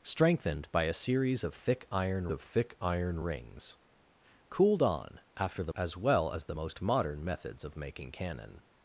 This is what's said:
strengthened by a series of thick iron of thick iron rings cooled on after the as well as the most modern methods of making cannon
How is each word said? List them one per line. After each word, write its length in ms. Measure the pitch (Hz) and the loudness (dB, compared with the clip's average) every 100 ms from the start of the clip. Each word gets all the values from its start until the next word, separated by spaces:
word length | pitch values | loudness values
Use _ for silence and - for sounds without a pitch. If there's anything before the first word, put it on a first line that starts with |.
strengthened 640 | - - 160 170 - 76 - | -8 4 6 6 2 -2 0
by 120 | 85 | 2
a 100 | 80 | 2
series 500 | 82 - 131 131 127 | 2 2 2 2 0
of 100 | 80 | -2
thick 320 | - - 131 - | -2 -2 -2 0
iron 360 | 95 92 95 87 | 0 0 0 0
of 100 | 78 | -4
thick 340 | - - 117 - | 0 0 0 -2
iron 380 | 90 87 87 82 | 0 0 0 0
rings 580 | 85 71 58 - - - _ _ _ _ _ _ _ | -2 -4 -8 -14 -14 -16 _ _ _ _ _ _ _
cooled 340 | - 202 202 | 4 4 6
on 380 | 123 76 - - _ - | 4 2 -6 -18 _ -4
after 260 | 95 - | -4 -2
the 100 | 82 - | -4 -2
as 200 | 87 90 | -4 0
well 360 | 117 113 80 | 2 4 2
as 140 | - - | -4 -6
the 100 | |
most 280 | 80 80 - | -6 -6 -4
modern 420 | 98 127 82 73 | 0 2 0 -4
methods 400 | 82 80 64 57 | -4 -4 -6 -10
of 120 | 76 76 | -12 -8
making 360 | 71 - 65 | -10 -10 -12
cannon 500 | - 92 67 52 50 _ _ | -8 -6 -6 -12 -18 _ _